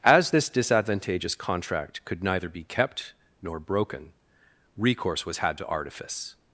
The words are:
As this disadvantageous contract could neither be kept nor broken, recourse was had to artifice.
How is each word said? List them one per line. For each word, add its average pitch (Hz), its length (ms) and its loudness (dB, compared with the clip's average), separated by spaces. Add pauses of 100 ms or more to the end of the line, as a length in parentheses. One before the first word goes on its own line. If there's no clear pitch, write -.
As 156 280 8
this 156 200 2
disadvantageous 107 840 0
contract 87 720 -4
could 87 180 -6
neither 92 260 -2
be 82 140 -12
kept - 520 -2 (280)
nor 82 160 -6
broken, 87 540 -2 (640)
recourse 101 500 0
was 82 120 -6
had 78 220 0
to - 100 -8
artifice. - 680 -8 (180)